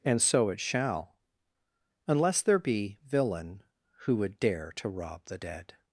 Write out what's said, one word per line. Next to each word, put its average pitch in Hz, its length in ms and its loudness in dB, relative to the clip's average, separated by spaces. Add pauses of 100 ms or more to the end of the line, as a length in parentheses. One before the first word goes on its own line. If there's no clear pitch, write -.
And 120 180 2
so 117 280 4
it 95 100 -4
shall, 117 580 -4 (880)
unless 165 340 2
there 202 180 4
be 104 460 -2
villain 98 580 -2 (360)
who 127 160 2
would 101 240 -2
dare 82 380 0
to - 120 -6
rob 85 360 -8
the 95 120 -10
dead. 85 400 -10 (180)